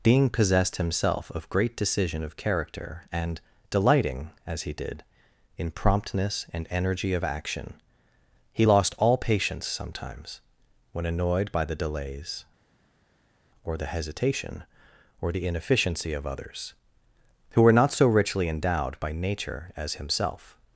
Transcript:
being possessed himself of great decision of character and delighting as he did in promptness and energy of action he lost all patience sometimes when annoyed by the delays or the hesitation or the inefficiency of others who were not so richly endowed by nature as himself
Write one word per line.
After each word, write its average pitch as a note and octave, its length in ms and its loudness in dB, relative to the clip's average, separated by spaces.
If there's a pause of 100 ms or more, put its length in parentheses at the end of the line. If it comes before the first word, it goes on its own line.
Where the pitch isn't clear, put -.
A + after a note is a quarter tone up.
being B2+ 280 6
possessed F#2 460 4
himself E2+ 580 0
of E2 140 -8
great A2 280 0
decision E2+ 460 0
of D#2 120 -8
character - 760 -4
and E2+ 280 -2 (300)
delighting F#2+ 600 2 (160)
as E2 160 -6
he D2+ 100 -6
did C#2+ 300 -8 (540)
in E2+ 120 -4
promptness G2+ 800 0
and E2 200 -6
energy F#2 420 -2
of F2 120 -2
action - 500 -6 (760)
he - 140 2
lost G2+ 360 6
all A#2 180 4
patience G2+ 500 -2
sometimes - 760 -10 (520)
when E2+ 120 -4
annoyed F2 460 0
by D#2+ 140 0
the D#2 100 -4
delays D2+ 680 -6 (1160)
or E2 140 -4
the D2+ 100 -4
hesitation D#2+ 800 -4 (560)
or E2+ 120 -2
the F2+ 140 -2
inefficiency E2 680 -2
of C#2+ 120 -6
others - 460 -10 (800)
who A#2 120 6
were A2+ 120 10
not B2 180 6
so - 140 6
richly G2+ 420 2
endowed D#2 500 -2
by D2+ 140 -4
nature F2 640 -6
as D2+ 180 -6
himself - 600 -6 (200)